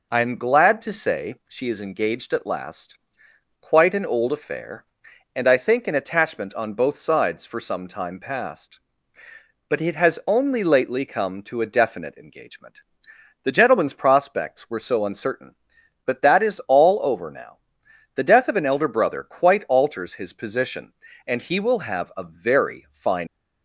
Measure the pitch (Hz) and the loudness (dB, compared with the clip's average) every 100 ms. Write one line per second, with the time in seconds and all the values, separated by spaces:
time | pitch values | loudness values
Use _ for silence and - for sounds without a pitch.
0 | _ 120 120 123 123 139 180 220 220 196 | _ -2 -2 -4 2 4 4 2 -6 -6
1 | 107 78 80 127 _ - 127 104 101 92 | -4 -4 -6 -12 _ -10 -6 -6 -8 -4
2 | 107 123 - 160 - 80 67 - - - | -4 -4 -6 -6 -4 -6 -8 -14 -18 -20
3 | _ _ _ _ _ _ _ 156 180 202 | _ _ _ _ _ _ _ 4 4 0
4 | 190 120 120 143 - 65 110 110 _ _ | -4 -2 -2 -4 -8 -12 -10 -16 _ _
5 | - _ _ 127 127 127 - 240 233 147 | -20 _ _ -2 2 4 4 0 0 -4
6 | - 165 156 - 98 - 107 104 131 - | -2 -2 -2 -4 -10 -8 -8 0 -2 0
7 | - 156 98 82 - 117 - 92 90 104 | -2 0 0 -4 -10 -12 -6 -8 -8 -8
8 | 90 92 120 135 95 73 - _ _ _ | -8 -8 -12 -10 -10 -12 -20 _ _ _
9 | _ _ - - _ _ _ 147 160 147 | _ _ -20 -20 _ _ _ -4 -2 2
10 | 175 - - 220 277 247 180 139 131 127 | 2 2 -2 0 0 -2 4 2 2 -4
11 | 135 120 95 95 101 120 110 120 113 - | -4 -4 -4 -6 -10 -6 0 2 2 0
12 | 76 - 76 69 60 - 60 - _ _ | -14 -14 -20 -20 -20 -20 -20 -20 _ _
13 | - - _ _ 135 131 240 247 143 - | -20 -20 _ _ -2 2 4 4 2 0
14 | 135 139 - - 78 - - 113 - 117 | 4 4 2 -8 -8 -12 -10 -8 -2 -2
15 | 101 95 135 - 65 _ _ _ _ _ | -2 -4 -6 -6 -16 _ _ _ _ _
16 | - 123 143 175 214 - - 135 170 208 | -6 2 4 4 2 -6 4 6 6 4
17 | 143 107 82 67 57 _ _ _ _ _ | -2 -4 -6 -14 -18 _ _ _ _ _
18 | _ - 131 233 254 214 143 139 151 110 | _ -6 4 4 4 -2 0 0 0 0
19 | 90 73 - - 175 202 - 131 143 - | 0 -2 -12 0 2 2 2 2 2 -4
20 | 87 - 92 - 113 113 127 - 55 _ | -12 -10 -14 -12 -8 -4 -4 -8 -14 _
21 | - - - 123 - 185 214 240 117 92 | -20 -18 -8 -8 -4 -4 -2 -2 -2 -6
22 | 87 - 87 82 104 135 80 76 _ _ | -6 -10 -14 -6 0 2 0 -6 _ _
23 | - 90 85 _ _ _ | -2 -2 -4 _ _ _